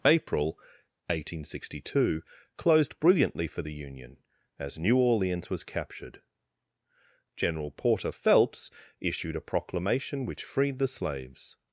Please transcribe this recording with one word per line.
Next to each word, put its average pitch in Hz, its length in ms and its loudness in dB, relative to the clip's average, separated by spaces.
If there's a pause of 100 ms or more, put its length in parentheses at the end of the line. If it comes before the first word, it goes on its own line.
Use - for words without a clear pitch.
April, 82 540 2 (520)
eighteen 82 340 -4
sixty - 440 -10
two, 95 360 2 (340)
closed 156 420 2
brilliantly 147 480 4
for - 140 -6
the 78 120 -6
Union, 67 440 -10 (400)
as 71 220 -6
New 101 180 4
Orleans 101 520 2
was 90 140 -4
captured. - 580 -8 (1120)
General 80 360 -2
Porter 101 400 0
Phelps - 640 2 (300)
issued 82 340 -4
a 78 60 -4
proclamation 107 840 -2
which 82 180 -6
freed 135 360 -2
the 135 80 2
slaves. 67 720 -6 (160)